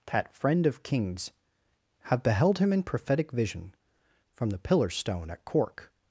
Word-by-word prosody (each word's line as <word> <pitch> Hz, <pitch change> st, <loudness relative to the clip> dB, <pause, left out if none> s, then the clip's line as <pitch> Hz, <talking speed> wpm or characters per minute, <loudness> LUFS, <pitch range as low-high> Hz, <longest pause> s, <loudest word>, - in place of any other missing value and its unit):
that -, -, -1 dB
friend 160 Hz, +5 st, +2 dB
of 145 Hz, -6 st, +1 dB
kings 95 Hz, -9 st, -2 dB, 0.7 s
have 125 Hz, 0 st, +1 dB
beheld 170 Hz, -, +4 dB
him 195 Hz, +1 st, +4 dB
in 190 Hz, -1 st, +2 dB
prophetic 155 Hz, -1 st, -1 dB
vision 95 Hz, -6 st, -4 dB, 0.6 s
from 115 Hz, -, -2 dB
the 100 Hz, -, -4 dB
pillar -, -, +3 dB
stone 85 Hz, -2 st, -4 dB
at 85 Hz, -, -13 dB
Cork. -, -, -1 dB
125 Hz, 155 wpm, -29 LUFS, 95-160 Hz, 0.7 s, beheld